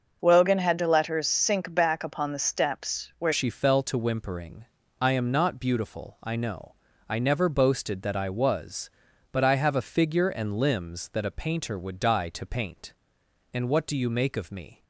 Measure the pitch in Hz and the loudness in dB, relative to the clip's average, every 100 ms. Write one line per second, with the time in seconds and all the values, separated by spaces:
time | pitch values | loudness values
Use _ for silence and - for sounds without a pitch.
0 | _ _ 175 175 180 190 180 170 170 160 | _ _ 6 8 6 4 2 2 4 4
1 | 160 160 147 - - 196 175 170 165 160 | 4 -2 -2 -2 0 0 0 2 2 0
2 | 156 - 147 143 - - 151 135 - - | -4 -4 -4 -2 -4 0 -2 -2 -8 -8
3 | - _ 170 151 123 - 139 135 131 127 | -10 _ -2 0 -2 0 2 2 0 -2
4 | 117 113 104 87 85 - 110 _ _ _ | -2 -2 -6 -8 -10 -16 -20 _ _ _
5 | 127 131 123 139 175 123 127 123 101 - | 0 2 2 2 0 -2 -2 0 -2 -8
6 | - - - 117 117 90 - _ _ _ | -14 -12 -6 -2 -4 -6 -12 _ _ _
7 | - 113 127 147 180 139 131 135 - 95 | -6 0 2 2 2 4 4 2 -4 -4
8 | 101 98 98 98 131 95 - - - _ | -2 -2 -4 0 0 0 -6 -12 -14 _
9 | _ _ _ 131 131 135 147 139 - - | _ _ _ 2 2 4 2 0 -2 0
10 | 160 170 185 - 107 104 143 110 85 85 | 2 2 0 -2 -4 0 0 0 -4 -10
11 | - 107 104 - 160 165 - 98 92 92 | -6 -4 -4 -4 -4 -4 -4 -6 -6 -2
12 | 117 107 87 - - 127 98 - - _ | 0 0 -2 -8 -6 -4 -6 -10 -20 _
13 | _ _ _ _ _ 123 123 151 - 143 | _ _ _ _ _ -6 0 -2 0 -2
14 | 120 117 135 - 92 95 78 - | 0 0 -2 -4 -8 -12 -12 -18